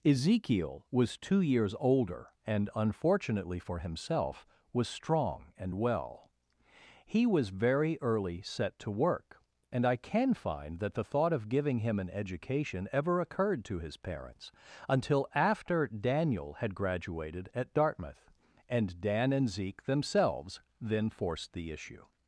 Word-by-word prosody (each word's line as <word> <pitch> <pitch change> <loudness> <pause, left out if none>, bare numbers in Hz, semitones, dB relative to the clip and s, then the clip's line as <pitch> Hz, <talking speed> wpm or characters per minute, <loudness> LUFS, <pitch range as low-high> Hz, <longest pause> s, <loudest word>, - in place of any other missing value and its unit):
Ezekiel 145 - +3
was 125 -3 +2
two 195 0 +3
years 120 - +3
older 130 -1 +2 0.2
and, 105 -2 0
unfortunately 110 - +1
for 90 -1 -7
himself, 80 -2 -3 0.3
was 120 -3 +1
strong 160 +4 -1
and 95 -3 -6
well. 115 +5 -2 0.7
He 225 +4 +3
was 155 - +3
very 135 +11 +2
early 100 -8 0
set - - -3
to - - -6
work, - - 0 0.3
and 125 0 +1
I 125 0 +5
can 230 - +2
find 75 - -6
that 100 -1 -3
the 115 - -1
thought 150 +8 +2
of 110 -9 -1
giving 140 -1 +2
him 110 -2 0
an 90 -2 -5
education 100 +2 -4
ever 175 +6 +3
occurred 190 +2 0
to 95 -7 -5
his 80 -3 -9
parents, - - -11 0.4
until 135 +1 +3
after 175 -3 +3
Daniel 115 - 0
had 110 -6 -4
graduated 90 -2 -4
at 125 +1 -4
Dartmouth, 150 - 0 0.4
and 100 -8 -1
Dan 110 +6 +2
and 135 -2 +3
Zeke 95 -1 -6
themselves 135 +1 +1 0.2
then 110 -1 0
forced - - -5
the 85 -2 -7
issue. 75 - -12
120 Hz, 145 wpm, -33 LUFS, 95-145 Hz, 0.7 s, I